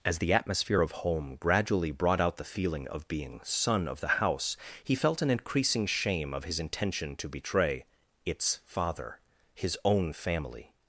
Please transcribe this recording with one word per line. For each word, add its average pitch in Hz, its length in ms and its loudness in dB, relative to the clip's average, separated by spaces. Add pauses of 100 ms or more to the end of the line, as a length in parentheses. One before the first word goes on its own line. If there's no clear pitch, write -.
As 87 140 2
the 87 160 2
atmosphere 98 480 2
of 80 120 2
home 76 480 -2
gradually 90 520 4
brought 87 300 4
out 87 160 2
the 73 60 -8
feeling 80 440 -2
of - 200 -10
being 69 360 -6
son 98 440 0
of 65 120 -6
the - 80 -4
house, - 480 0 (280)
he 135 120 2
felt 160 260 0
an 147 80 2
increasing 120 560 2
shame 80 480 -2
of 69 120 -6
his 80 120 -4
intention 80 600 -4
to - 100 -8
betray 69 560 0 (420)
its - 400 -2
father, 82 540 -4 (340)
his - 300 -4
own 95 300 2
family. 69 580 -4 (160)